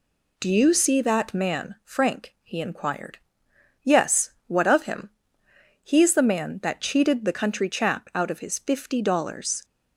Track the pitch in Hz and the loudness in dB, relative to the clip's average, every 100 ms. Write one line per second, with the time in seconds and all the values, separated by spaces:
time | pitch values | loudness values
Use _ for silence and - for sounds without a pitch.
0 | _ _ _ _ 185 190 285 339 - 269 | _ _ _ _ 0 4 4 4 2 0
1 | 240 220 214 185 190 151 - - _ - | 2 -2 -2 -4 -2 -4 -6 -16 _ 0
2 | 254 - - _ _ 170 160 170 147 - | 0 -2 -16 _ _ -8 -8 -6 -6 -6
3 | - - _ _ _ _ _ _ 254 285 | -12 -18 _ _ _ _ _ _ 4 4
4 | - - - _ _ 175 175 262 - - | 4 -2 -2 _ _ 0 4 2 0 -10
5 | - _ _ _ _ _ _ _ - 294 | -12 _ _ _ _ _ _ _ 0 4
6 | 330 311 247 180 156 170 170 - - 277 | 4 4 2 0 -4 -6 -6 -6 -2 2
7 | 294 254 214 - 214 - 190 - 214 - | 2 2 -2 -2 -4 -2 -4 0 -2 -2
8 | - 180 175 160 - - - 269 - 254 | -6 -4 -4 -4 -8 -8 -2 -4 -2 -2
9 | 202 175 139 - - - - _ _ | 0 0 -2 -8 -8 -8 -10 _ _